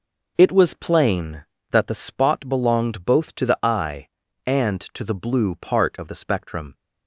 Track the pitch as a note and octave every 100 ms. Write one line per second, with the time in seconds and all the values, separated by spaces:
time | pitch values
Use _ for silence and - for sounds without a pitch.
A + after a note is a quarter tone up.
0 | _ _ _ - F3+ F#3+ F3 - - E3
1 | B2+ F#2 D#2+ D2+ - _ _ A2+ - A2
2 | - - C3+ - C3 C3 A#2+ A#2 A#2 G2
3 | F2 C#3 D#3+ - A#2+ - A#2 G#2+ D#2+ C#2+
4 | - _ _ _ - C#3 A2+ F#2+ - -
5 | G#2+ F#2+ A#2 B2+ G#2 E2+ - A#2 F2+ -
6 | D#2 E2+ - G2 - E2+ D2 - _ _